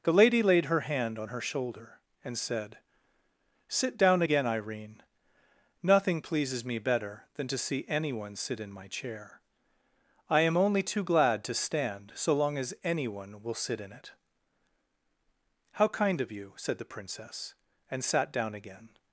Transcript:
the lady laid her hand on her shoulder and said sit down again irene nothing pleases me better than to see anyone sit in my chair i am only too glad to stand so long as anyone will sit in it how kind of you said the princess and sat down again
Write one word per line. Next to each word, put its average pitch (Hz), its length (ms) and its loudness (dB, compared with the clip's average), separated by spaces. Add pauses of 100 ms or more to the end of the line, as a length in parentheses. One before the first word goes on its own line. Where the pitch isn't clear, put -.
the 165 100 4
lady 226 280 8
laid 180 240 6
her 151 160 2
hand 117 380 -2
on 107 80 -6
her 117 140 -6
shoulder 120 580 -6 (240)
and 123 120 -6
said 110 440 -4 (880)
sit 254 300 -4
down 185 260 6
again 147 260 4
irene 107 560 -4 (800)
nothing 190 380 4
pleases 131 440 -2
me 120 140 -4
better 107 560 -2
than 131 140 -6
to 131 100 -4
see - 300 -4
anyone 127 480 -4
sit 110 240 -6
in 101 100 -8
my 98 160 -14
chair 107 540 -10 (880)
i 156 120 4
am 165 160 4
only 196 260 4
too 202 200 -2
glad 139 420 4
to 120 100 -4
stand 104 600 -4
so - 180 0
long 147 240 2
as 127 180 -4 (100)
anyone 104 580 -4
will 117 120 -4
sit 110 260 -4
in 98 100 -10
it - 220 -18 (1600)
how 214 160 4
kind 196 320 0
of 113 100 -4
you 101 240 -10
said - 240 -4
the - 120 -10
princess - 640 -12 (360)
and 131 140 -6
sat 151 260 0
down 110 240 -2
again 101 360 -16 (220)